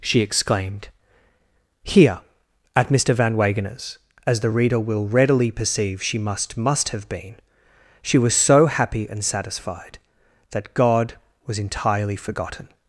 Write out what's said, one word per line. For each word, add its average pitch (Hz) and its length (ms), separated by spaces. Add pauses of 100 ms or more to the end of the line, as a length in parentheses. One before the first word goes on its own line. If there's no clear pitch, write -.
she - 200
exclaimed. 101 640 (960)
Here, 123 360 (560)
at 123 160
Mister 131 220
Van 113 220
Wagener's, 104 640 (260)
as 120 140
the 113 100
reader 117 320
will 107 260
readily 123 440
perceive 101 520
she - 160
must 104 380
must 131 340
have 104 180
been, 95 280 (680)
she - 160
was 117 160
so 143 320
happy 113 420
and 104 160
satisfied, - 720 (540)
that - 220
God 117 400 (320)
was 107 120
entirely 104 580
forgotten. - 540 (180)